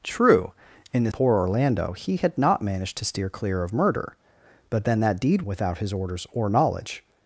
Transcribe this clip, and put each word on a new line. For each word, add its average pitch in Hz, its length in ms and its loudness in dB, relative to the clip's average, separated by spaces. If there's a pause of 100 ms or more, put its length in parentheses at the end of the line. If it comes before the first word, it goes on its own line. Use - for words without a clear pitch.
True, 165 500 4 (400)
in 123 100 4
the 113 80 2
poor 127 240 4
Orlando, 95 580 2
he 185 240 -4
had 175 200 0
not 147 240 2
managed 95 360 -4
to - 80 -10
steer 95 240 -4
clear 95 340 -4
of 90 100 -6
murder; 170 440 -2 (520)
but 107 160 -2
then 113 140 2
that 104 200 2
deed 175 260 0
without 95 340 -4
his 101 140 -4
orders 92 380 -6
or 110 180 -2
knowledge. 104 540 -2 (220)